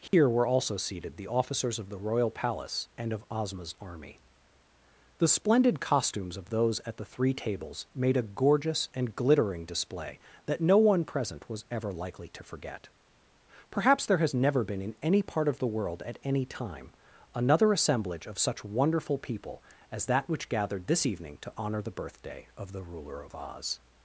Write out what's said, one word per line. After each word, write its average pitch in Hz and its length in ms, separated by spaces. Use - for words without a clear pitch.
Here 160 240
were 117 200
also 127 300
seated 85 400
the 98 100
officers 123 500
of 98 120
the 101 100
royal 110 320
palace - 560
and 113 160
of 104 160
Ozma's 98 500
army. 80 380
The 170 80
splendid 226 520
costumes 95 580
of 90 120
those 113 380
at 110 100
the 107 80
three 131 300
tables 78 580
made 127 240
a - 60
gorgeous 143 720
and 123 200
glittering 117 480
display 82 560
that 151 120
no 185 200
one 202 260
present - 420
was 110 220
ever 110 220
likely 87 380
to - 140
forget; 71 460
perhaps 254 380
there 190 100
has 151 160
never 131 300
been 98 180
in 101 220
any 185 180
part 156 260
of 135 120
the 123 120
world 95 300
at 117 220
any 135 240
time 73 480
another 147 360
assemblage 110 540
of 107 140
such - 240
wonderful 139 560
people 90 420
as 107 160
that 127 200
which 117 220
gathered 101 380
this 170 180
evening 82 380
to - 160
honor 107 240
the 98 160
birthday 69 580
of 95 160
the 95 100
Ruler 73 400
of 71 120
Oz. - 460